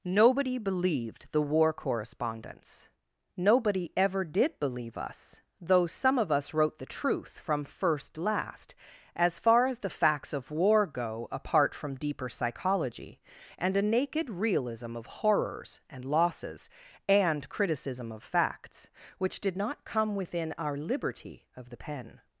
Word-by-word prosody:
Nobody 255 +8 +5
believed 180 - -2
the 150 0 +3
war 160 +2 +4
correspondents. 115 -3 -4 0.5
Nobody 200 -2 +3
ever 190 0 +2
did 195 - +1
believe 125 -5 -4
us, - - -6 0.2
though 180 0 +4
some 260 +10 +3
of 215 -9 +1
us 145 +1 +1
wrote 155 0 +2
the 130 - -9
truth - - -2
from 150 -1 -1
first 155 -1 -1
last 210 +6 -2 0.4
as 175 0 +3
far 235 +2 +6
as 255 -3 -2
the 195 -6 -4
facts 155 -3 +2
of 135 -3 -4
war 200 +7 +4
go 120 -4 -5
apart 150 -3 +2
from 140 -3 -7
deeper 145 -3 -3
psychology, 130 - -2 0.4
and 190 +2 +1
a 200 - +3
naked 275 +9 +1
realism 125 - -1
of 115 - -11
horrors 215 -1 +1
and 130 -2 -12
losses, 160 +6 +1 0.4
and 175 -8 +4
criticism 135 - -1
of 110 -1 -11
facts, - - -1 0.3
which 185 0 0
did 195 -3 -1
not 210 +9 -4
come 215 -2 0
within 170 -4 -3
our 150 -3 -3
liberty 170 - -4
of 125 -1 -14
the 120 - -12
pen. 130 -6 -10
165 Hz, 145 wpm, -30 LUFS, 135-200 Hz, 0.5 s, far